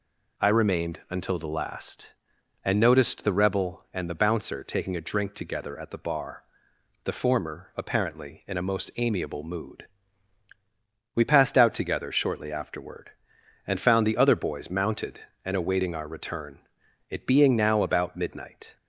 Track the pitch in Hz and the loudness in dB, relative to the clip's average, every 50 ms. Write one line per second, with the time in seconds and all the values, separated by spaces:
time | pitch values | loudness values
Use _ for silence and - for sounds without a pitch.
0 | _ _ _ _ _ _ _ _ 104 104 107 113 110 101 92 85 85 85 82 - | _ _ _ _ _ _ _ _ 2 4 4 4 4 4 2 2 0 -4 -6 -8
1 | - _ 92 92 - - 92 85 78 78 78 78 76 76 73 - - - - - | -10 _ -6 -6 -2 -2 -4 -4 -4 -4 -4 -4 -4 -6 -8 -10 -10 -12 -12 -14
2 | - - _ _ _ _ _ _ _ _ _ _ _ 98 98 104 113 120 127 131 | -18 -20 _ _ _ _ _ _ _ _ _ _ _ 0 2 4 6 6 6 6
3 | 120 - - - - 107 90 95 104 104 95 101 95 90 90 - _ _ - 92 | 4 2 0 0 -2 0 2 4 2 4 4 2 -2 -2 -6 -10 _ _ -8 -6
4 | 90 85 85 80 107 107 113 110 - - - 67 69 - - 98 87 95 90 85 | -6 -6 0 2 2 2 2 0 -2 -4 -8 -8 -8 -4 -4 -4 -2 -2 -4 -4
5 | 80 - - 104 104 98 _ - 87 78 80 76 73 76 69 85 80 - - 80 | -6 -2 -2 -2 -2 -2 _ -10 -8 -6 -6 -6 -6 -8 -8 -10 -10 -10 -12 -8
6 | _ 82 80 76 71 69 - - _ _ _ _ _ _ _ _ _ _ _ _ | _ -4 -4 -4 -6 -8 -12 -14 _ _ _ _ _ _ _ _ _ _ _ _
7 | _ - 92 - - 123 127 117 87 80 76 87 92 - _ - - - - 113 | _ -8 -6 0 2 2 2 2 0 -4 -8 -10 -14 -10 _ -10 -6 -2 0 0
8 | 98 82 73 76 76 73 - - _ - 95 90 90 92 98 95 - - _ - | 0 0 -4 -8 -12 -12 -12 -16 _ -6 -4 -2 0 -2 -2 -2 -4 -6 _ -4
9 | 120 120 107 92 78 71 78 73 76 82 87 82 71 65 - - - _ _ _ | -2 0 0 -2 -2 -4 -6 -8 -6 -6 -6 -8 -8 -10 -14 -18 -20 _ _ _
10 | _ _ _ _ _ _ _ _ _ _ - _ _ _ _ _ _ _ _ _ | _ _ _ _ _ _ _ _ _ _ -20 _ _ _ _ _ _ _ _ _
11 | _ _ _ 117 117 - 151 143 135 - - 135 120 113 - - 95 85 82 73 | _ _ _ 0 2 4 6 4 4 6 6 4 4 4 4 -2 -2 -2 -2 -4
12 | - 71 - - - 95 85 73 76 76 76 76 76 - - 73 69 76 76 - | -4 -4 -4 -2 -2 -2 -4 -4 -6 -6 -6 -6 -8 -8 -10 -12 -12 -12 -14 -16
13 | - - - _ _ _ _ _ _ _ _ _ _ - 98 90 - 123 117 113 | -18 -20 -20 _ _ _ _ _ _ _ _ _ _ -4 -4 2 4 4 4 6
14 | 110 110 107 113 135 139 117 87 - 80 73 71 71 - 90 98 98 107 107 - | 4 2 4 4 4 4 4 2 0 -4 -4 -6 -8 -4 -2 0 0 0 0 -2
15 | - - - - - _ _ _ _ 95 95 95 85 90 95 95 92 87 85 78 | -6 -8 -8 -14 -20 _ _ _ _ -4 -2 -2 0 0 0 0 0 -2 -4 -6
16 | 78 76 80 78 - - 87 80 76 73 69 - _ _ _ _ _ _ _ _ | -6 -8 -10 -10 -8 -8 -8 -8 -8 -10 -14 -20 _ _ _ _ _ _ _ _
17 | _ _ - - _ - 131 143 147 135 123 110 107 107 107 107 98 82 90 87 | _ _ -10 -6 _ 2 6 6 6 6 6 4 4 4 4 2 2 2 2 0
18 | 90 87 - 90 90 82 - 73 - - - _ - - - _ _ | 0 -2 -2 -4 -4 -4 -4 -10 -14 -14 -16 _ -20 -20 -20 _ _